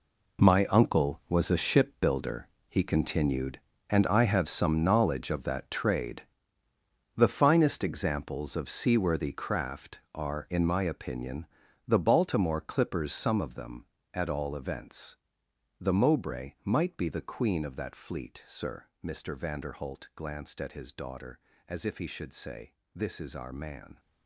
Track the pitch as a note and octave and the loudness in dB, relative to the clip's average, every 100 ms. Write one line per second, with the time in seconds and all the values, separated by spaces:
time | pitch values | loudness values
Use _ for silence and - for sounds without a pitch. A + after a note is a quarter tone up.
0 | _ _ _ - G2+ F#2 G2 G#2 A#2 D#2+ | _ _ _ 6 8 8 6 6 6 4
1 | C#2+ C#2+ _ F2 E2+ F2 - C#3 - _ | 0 -4 _ 0 2 0 4 2 2 _
2 | D#2+ C2+ A#1+ A1+ - _ _ F#2+ F2 E2 | 0 0 -4 -8 -10 _ _ -2 2 0
3 | D2 E2 D2 C2 C2+ - _ _ _ G2+ | 2 0 0 0 -4 -8 _ _ _ 2
4 | F#2+ G#2 A#2 G2+ D#2 - E2+ D#2+ E2+ A2 | 4 2 4 2 0 0 2 2 4 4
5 | G2+ C2 - D2 C#2 C2 _ - A2+ E2 | 2 0 -4 -4 -4 -6 _ -2 0 0
6 | A#1+ - - _ _ _ _ _ _ _ | -4 -10 -18 _ _ _ _ _ _ _
7 | _ - A#2 - C#3+ E3 D3+ - F#2 - | _ 4 4 6 6 8 4 2 -4 0
8 | E2+ D2 - C#2 D2 E2+ C#2 - B2+ A#2 | -2 -2 -4 -6 -4 -4 -6 -2 2 4
9 | F2+ D#2+ D2+ - - G2+ C2 C#2 - - | 4 0 -2 -6 -4 -4 -4 -10 -16 -20
10 | _ - D2+ D2+ - F2 E2+ F2+ F#2 D2 | _ -6 -4 -4 -2 0 2 2 -2 -4
11 | - B1+ B1 C#2 E2 _ _ _ - A2 | -8 -6 -6 -8 -10 _ _ _ 0 2
12 | E2+ C3+ F3+ A#2+ F2 D#2 - - A#2+ F2+ | 4 2 2 0 2 0 -2 -2 0 0
13 | D2 - A#2+ A2 D2 A#1 A#1 A#1+ - _ | -4 -4 -2 -2 -2 -8 -12 -12 -16 _
14 | _ F#2 E2 D2 C#2+ C#2+ C#2+ C2 G#1+ - | _ -6 -2 -2 -4 -6 -6 -8 -10 -16
15 | - - _ _ _ _ _ _ F2 F#2 | -16 -18 _ _ _ _ _ _ 2 4
16 | C3 D3+ D#2+ B1+ C2+ _ - B2 F3 - | 4 2 -2 -8 -10 _ -2 0 0 -2
17 | E2+ D#2+ - - A#2 F2 D2 C2+ C2 - | -2 -2 -8 -2 0 0 -2 -6 -10 -12
18 | - E2 B1 - - - C2+ A1 _ _ | -8 -8 -8 -16 -16 -8 -8 -8 _ _
19 | E2+ D#2 - C#2 D#2+ D2 C#2+ - C#2+ C2+ | -10 -8 -8 -6 -6 -6 -8 -8 -10 -10
20 | - - D#2 D2 D2 - C#2+ D2+ C2 - | -18 -12 -10 -8 -12 -10 -10 -10 -14 -12
21 | C2 B1+ B1+ B1+ _ _ _ F2 G#2+ - | -10 -10 -14 -16 _ _ _ -6 -6 -6
22 | E2+ - D2 - - A1+ A1+ _ _ - | -10 -8 -10 -10 -12 -12 -16 _ _ -8
23 | G2+ - C#2+ C#2 B1+ C2+ D2+ C2+ G1+ - | -6 -6 -10 -10 -10 -8 -8 -10 -16 -20
24 | _ _ | _ _